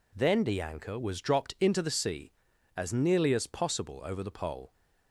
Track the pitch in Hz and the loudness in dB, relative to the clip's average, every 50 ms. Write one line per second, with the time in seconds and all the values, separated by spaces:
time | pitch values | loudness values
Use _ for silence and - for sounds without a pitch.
0 | _ _ - 92 135 160 202 226 208 120 101 92 82 78 78 78 - - 101 120 | _ _ -2 2 4 4 4 4 4 2 0 0 -2 -4 -8 -8 -8 -8 -6 -4
1 | 123 101 92 90 - - 139 139 131 - - _ 190 190 190 185 165 156 - - | -2 -4 -4 -2 0 2 2 2 2 -4 -2 _ 2 2 4 2 -2 -2 -2 -2
2 | - 110 82 71 - - _ _ _ _ _ _ _ _ _ - 90 85 113 123 | -2 -2 -4 -4 -10 -16 _ _ _ _ _ _ _ _ _ -6 -4 -2 0 2
3 | 139 170 180 180 165 143 127 113 - - - - 175 160 - - 92 76 69 67 | 4 4 4 4 4 4 2 2 0 -4 -2 -2 -2 -2 0 -4 -6 -8 -10 -10
4 | - 82 95 95 95 101 - - 95 82 69 65 65 - _ _ _ _ _ _ | -8 -6 -6 -6 -6 -8 -6 -4 -4 -4 -4 -6 -12 -16 _ _ _ _ _ _
5 | _ _ | _ _